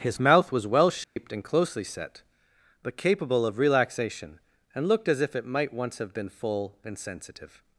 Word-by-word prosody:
His 120 -1 -3
mouth 165 +7 +7
was 125 -5 -2
well - - +6
shaped - - -9
and 105 -2 -8
closely 155 - 0
set, - - -11 0.6
but - - -8
capable 130 - +1
of 110 0 -4
relaxation 120 - +1 0.3
and 140 +7 -3
looked 220 -4 +2
as 145 -3 +2
if 150 -1 -1
it - - -5
might 135 0 -2
once 125 0 -6
have 100 -5 -8
been 105 -4 -7
full 100 -1 -6
and 105 -3 -11
sensitive. - - -13
125 Hz, 185 wpm, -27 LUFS, 105-145 Hz, 0.6 s, mouth